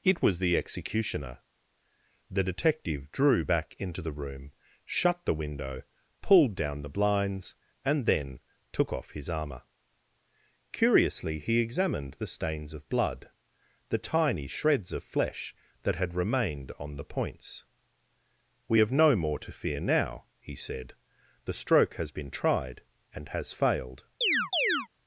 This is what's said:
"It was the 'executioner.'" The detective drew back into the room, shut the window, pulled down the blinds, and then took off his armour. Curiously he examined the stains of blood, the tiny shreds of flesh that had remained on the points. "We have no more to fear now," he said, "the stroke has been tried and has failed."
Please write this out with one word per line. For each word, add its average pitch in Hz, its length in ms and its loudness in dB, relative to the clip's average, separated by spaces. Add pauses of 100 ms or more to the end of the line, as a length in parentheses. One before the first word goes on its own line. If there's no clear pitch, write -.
"It 185 180 2
was 98 180 2
the 87 180 4
'executioner.'" 76 800 -4 (880)
The 95 140 0
detective 87 680 -2
drew 127 320 4
back 80 360 0
into 92 220 -4
the 78 120 -4
room, 69 400 -8 (320)
shut - 400 0
the 78 140 2
window, 71 440 -4 (380)
pulled 151 340 6
down 73 280 -2
the 71 120 -8
blinds, 101 600 0 (300)
and 139 200 0
then 71 340 0 (320)
took - 220 0
off 64 180 -6
his 73 180 -6
armour. 78 340 -4 (1080)
Curiously 90 680 2
he 113 200 0
examined 117 560 -2
the 107 120 -6
stains 78 460 -4
of 76 160 -12
blood, 92 420 -2 (580)
the 113 100 0
tiny 120 480 0
shreds 123 460 0
of 73 100 -4
flesh - 520 -4 (280)
that 95 120 0
had 87 200 -2
remained 90 640 0
on 73 180 -6
the 71 80 -8
points. - 600 -6 (1040)
"We 113 120 6
have 110 120 4
no 147 240 6
more 78 240 0
to - 140 -10
fear 73 260 -4
now," 85 480 -2 (140)
he 71 160 -10
said, - 380 -8 (500)
"the 92 80 -4
stroke - 420 4
has 80 160 -4
been 71 200 -8
tried 78 520 -2 (300)
and 76 160 -8
has - 240 -4
failed." 69 540 -2 (1000)